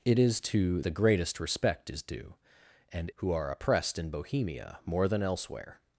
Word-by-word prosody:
It 120 -2 +5
is 120 -3 +5
to" 90 -4 +1
the 90 - -1
greatest 100 0 +3
respect - - 0
is - - -6
due, - - -11 0.6
and 85 -1 -6
who 95 - -2
are 80 -4 -1
oppressed 70 - +1
in 80 -2 -5
Bohemia 85 - -5
more 90 +3 +2
than 105 0 0
elsewhere. 95 -2 -5
90 Hz, 170 wpm, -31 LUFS, 85-110 Hz, 0.6 s, It